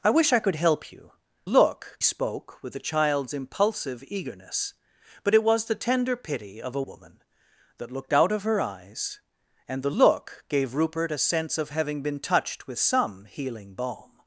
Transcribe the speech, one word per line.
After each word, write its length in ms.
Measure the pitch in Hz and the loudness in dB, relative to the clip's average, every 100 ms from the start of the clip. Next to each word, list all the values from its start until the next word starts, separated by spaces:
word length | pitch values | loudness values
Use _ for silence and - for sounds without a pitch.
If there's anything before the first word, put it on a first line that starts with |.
"I 60 | 208 | 4
wish 240 | 285 320 | 4 4
I 60 | 233 | 2
could 160 | 208 | 2
help 360 | 151 165 151 - | 2 2 2 -4
you," 200 | - 82 _ _ _ | -18 -20 _ _ _
look 560 | - 247 127 - - - | 2 4 4 2 -18 -4
spoke 600 | - - 123 110 - - | -4 -2 -4 -4 -10 -12
with 140 | 127 135 | -10 -8
a 40 | |
child's 540 | - 156 151 143 131 | -4 0 2 2 -2
impulsive 680 | 139 135 - 208 220 139 123 135 | -6 -8 2 2 2 -6 -8 -6
eagerness, 680 | 202 135 95 92 - - _ _ _ - - | -6 -6 -10 -10 -8 -8 _ _ _ -20 -4
but 100 | 202 | 4
it 80 | 220 | 4
was 240 | 220 226 - | 4 0 0
the 80 | |
tender 420 | 220 - 254 247 247 | -4 0 0 0 -4
pity 460 | - 131 101 107 | -4 -6 -6 -8
of 140 | 123 135 | -4 -4
a 60 | |
woman, 420 | 135 85 85 87 _ _ _ _ _ _ | -6 -10 -20 -20 _ _ _ _ _ _
that 140 | 117 | -8
looked 220 | 127 - | -8 2
out 180 | 143 175 | 4 6
of 140 | 208 | 2
her 140 | 202 214 | 0 0
eyes, 600 | 117 95 92 110 - - _ _ _ _ - | 0 -4 -14 -10 -10 -10 _ _ _ _ -8
and 140 | 131 | -2
the 80 | 139 | -2
look 560 | 180 240 92 - - _ | 6 6 6 -6 -20 _
gave 260 | 143 131 | 0 0
Rupert 380 | 131 160 165 165 | 0 0 0 -4
a 60 | 147 | -2
sense 400 | - 165 160 - | 0 -2 -2 -4
of 140 | 151 | -2
having 300 | 151 147 147 | -2 -2 -2
been 200 | 143 143 | -4 -6
touched 440 | - 180 - - | 0 0 0 -12
with 140 | - 120 | -10 -4
some 460 | - 262 135 95 | 0 2 0 -6
healing 480 | 101 - 131 113 98 | -14 -6 -6 -6 -10
balm. 380 | 98 127 113 - _ | -6 -6 -6 -14 _